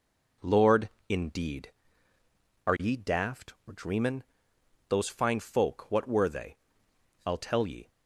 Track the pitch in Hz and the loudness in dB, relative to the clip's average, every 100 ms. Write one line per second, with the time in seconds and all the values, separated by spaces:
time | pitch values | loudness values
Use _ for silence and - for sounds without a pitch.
0 | _ _ _ _ 90 104 110 110 110 _ | _ _ _ _ 2 6 8 6 2 _
1 | _ 95 82 90 80 69 - _ _ _ | _ -4 -2 -4 -6 -6 -12 _ _ _
2 | _ _ _ _ _ _ - 90 98 127 | _ _ _ _ _ _ 0 0 0 -4
3 | 101 87 101 131 - - - 101 82 101 | -2 -2 -2 -8 -20 -20 -20 -12 -4 -2
4 | 123 131 - _ _ _ _ _ _ 101 | -2 -4 -12 _ _ _ _ _ _ 0
5 | - - 117 113 - 127 85 - - 107 | 0 -2 -2 -2 -2 0 0 -2 -4 -2
6 | 127 107 95 71 - - _ _ _ _ | 0 0 0 -2 -12 -20 _ _ _ _
7 | _ _ 92 87 - 117 101 60 58 _ | _ _ -6 -6 -2 -2 -2 -8 -16 _